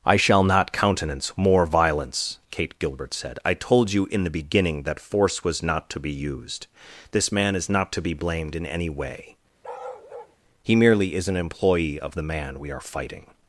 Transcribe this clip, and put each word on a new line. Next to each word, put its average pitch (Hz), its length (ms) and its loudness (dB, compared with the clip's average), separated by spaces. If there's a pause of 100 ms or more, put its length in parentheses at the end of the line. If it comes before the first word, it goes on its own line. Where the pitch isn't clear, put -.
"I 101 120 6
shall 101 280 6
not 95 280 4
countenance 85 680 -2
more 95 300 4
violence!" 78 720 0 (100)
Kate - 300 -8
Gilbert 67 340 -6
said. - 320 -10
"I 90 80 2
told 120 400 2
you 98 140 2
in 98 160 -2
the 85 80 -2
beginning 80 500 0
that 73 180 -4
force - 440 0
was 85 180 -2
not 80 300 -2
to - 80 -6
be 73 120 -4
used. 69 540 -8 (460)
This 104 200 0
man 101 240 0
is 87 140 -4
not 98 220 0
to 98 100 -4
be 85 140 -2
blamed 80 400 -4
in 85 100 -4
any 82 240 -4
way. 69 480 -10 (1300)
He 113 100 4
merely 110 400 6
is 90 140 -2
an 95 100 0
employee 85 640 0
of 76 160 -10
the 82 80 -4
man 76 340 -6
we 71 140 -10
are 65 100 -10
fighting." - 460 -10 (200)